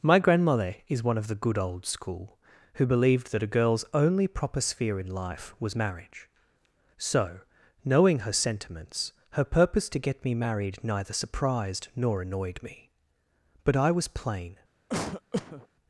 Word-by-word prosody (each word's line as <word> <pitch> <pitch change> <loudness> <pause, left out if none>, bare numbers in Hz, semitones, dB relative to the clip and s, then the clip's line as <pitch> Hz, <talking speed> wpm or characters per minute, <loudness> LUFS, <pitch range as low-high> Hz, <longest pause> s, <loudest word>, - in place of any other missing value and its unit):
My 165 +4 +9
grandmother 160 - +4
is 130 -6 -2
one 120 -2 +2
of 105 - -6
the 110 - -4
good 110 +1 -1
old 90 -1 -5
school, 95 +4 -6 0.4
who 135 - +3
believed 130 0 +4
that 110 0 -1
a - - -1
girl's 115 0 +2
only 170 +6 +4
proper 145 -6 -4
sphere 110 -4 0
in 95 -1 -7
life 95 0 -8
was 110 -2 -4
marriage; 105 -7 -5 0.7
so, - - 0 0.4
knowing 160 +4 +6
her 105 -1 -5
sentiments, 105 -9 -1 0.2
her 145 - +1
purpose 175 +7 +4
to 150 - -3
get 135 0 -4
me 125 -2 -1
married 105 -4 -3
neither 105 -1 -3
surprised 110 -5 -2
nor 120 -6 0
annoyed 95 0 -6
me. - - -16 0.7
But 145 -1 +3
I 150 +5 +5
was 175 -2 0
plain. 90 -3 -7
115 Hz, 150 wpm, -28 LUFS, 100-135 Hz, 0.7 s, My